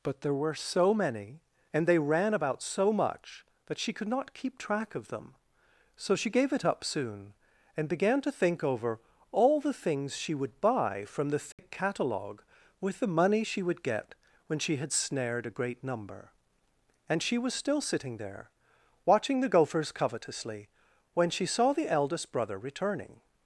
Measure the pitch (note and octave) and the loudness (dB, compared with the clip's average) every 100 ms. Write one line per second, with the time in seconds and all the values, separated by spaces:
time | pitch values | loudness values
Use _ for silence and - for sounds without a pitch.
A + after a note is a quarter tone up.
0 | D3 C3+ D3 C#3 D#3 D3 - F#3 F#3 G#3+ | -4 -4 -2 0 0 -2 -2 4 4 4
1 | E3+ A2+ G2+ D3 _ _ _ D#3 E3 E3+ | 0 -2 -10 -16 _ _ _ 0 4 4
2 | D3 D#3+ G#3 G#3 D3 - - - G3 G#3 | 4 2 2 0 -2 -4 -6 0 2 2
3 | C3 E2 - - _ _ - D#3 - - | 0 -2 -16 -20 _ _ -10 -6 -4 -4
4 | G#3 B3+ C4+ - C4 - - G#3 A3 C3+ | -4 -4 -6 -8 -8 -8 -4 -4 -2 -10
5 | G#2+ A2+ - _ _ _ _ _ _ _ | -8 -12 -12 _ _ _ _ _ _ _
6 | - F#3+ G#3+ B3 C4+ C#4+ E3+ - - D#3 | 0 0 2 2 2 2 2 0 -4 -4
7 | A#2+ G2+ G2 _ _ _ _ - D#3 C#3 | -4 -8 -16 _ _ _ _ -8 -4 2
8 | G3 C#4 C#4+ - F3 E3+ D3 B2 A#2 A2 | 4 4 0 2 0 2 -2 0 -2 -4
9 | _ _ _ - B3 D4+ D4 - F#3 C#3+ | _ _ _ 4 6 6 0 -2 -2 -2
10 | C#3 - - D3 C3+ _ G#3 B3+ A2+ G2+ | -4 -6 -4 -4 -4 _ 2 2 0 -4
11 | G#2 - D3 D3 - - - - F#3+ - | -8 -4 -2 -2 -4 -20 -16 -4 -4 -2
12 | D3+ G2 G2+ G#2 _ _ _ _ G3 - | -2 -2 -6 -14 _ _ _ _ -6 -2
13 | A3+ D#3+ F#3 G#3+ A3 - F3 E3+ C3+ G#2+ | 0 4 4 4 0 -4 -4 -4 -2 -4
14 | - - _ _ _ D#3 - C#3+ D3+ - | -6 -20 _ _ _ -4 -2 -2 -2 -2
15 | - C#3+ A#2+ A#2+ A#2 G2+ B2 B2 C3 A#2+ | -2 -2 -2 -2 -6 -4 -6 -4 -6 -6
16 | G2 G2+ - _ _ _ _ _ _ _ | -8 -14 -18 _ _ _ _ _ _ _
17 | _ D#3+ - A#3+ B3 - - D4 - D#3 | _ -2 0 -2 -2 -4 -2 -2 0 -4
18 | C3 A2 G2+ G2 - _ _ _ _ _ | -4 -10 -10 -12 -18 _ _ _ _ _
19 | - G#3 - C4 B3+ F3 D3+ E3 D3+ - | 4 4 4 0 4 6 6 2 -4 -2
20 | C3+ A2+ - - A#2+ G#2+ G#2 _ _ _ | -2 -2 -10 -10 -10 -12 -16 _ _ _
21 | _ - F3 - F#3 - B3 C#4+ D4+ D#3 | _ 0 2 0 -2 4 4 4 0 2
22 | C#3+ E3 - B2+ G#2+ G2 B2+ - G3 F3+ | 2 -2 -4 -4 -4 -6 -8 -4 -4 -4
23 | - A2+ _ _ | -8 -18 _ _